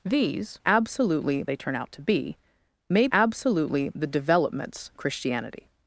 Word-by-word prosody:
These, 235 -1 -1
absolutely 185 - +2
they 135 0 -3
turn 135 -1 -5
out - - -6
to 140 - -16
be, - - 0 0.5
may 220 +8 +5
absolutely 175 - +2
"the 155 - -3
developments" 150 +4 0
Christianity. - - -5
165 Hz, 125 wpm, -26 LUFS, 140-225 Hz, 0.5 s, may